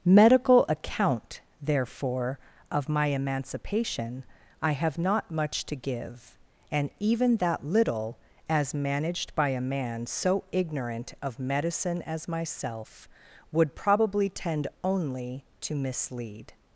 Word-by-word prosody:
Medical 245 +7 +9
account, 155 - -1 0.2
therefore, 130 -2 -1 0.3
of 145 0 -1
my 150 0 +2
emancipation 135 - -2 0.3
I 160 - +2
have 150 +1 -1
not 190 +6 +1
much 155 -2 -2
to 150 - -4
give, 125 -2 -8 0.3
and 145 -1 0
even 230 +3 +3
that 175 -4 0
little, 120 - +1 0.3
as 150 -4 +2
managed 145 +4 -2
by 150 -3 +3
a 130 -2 -1
man 125 -3 -3
so 185 +8 +2
ignorant 135 -10 -3
of 135 -4 -5
medicine 165 +6 0
as 160 0 -5
myself, 160 -9 -5 0.4
would 160 -3 +3
probably 205 -1 +3
tend 160 -6 -3 0.2
only 135 -9 -2 0.2
to 155 - -3
mislead. 125 -5 -4
150 Hz, 120 wpm, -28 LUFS, 130-175 Hz, 0.4 s, Medical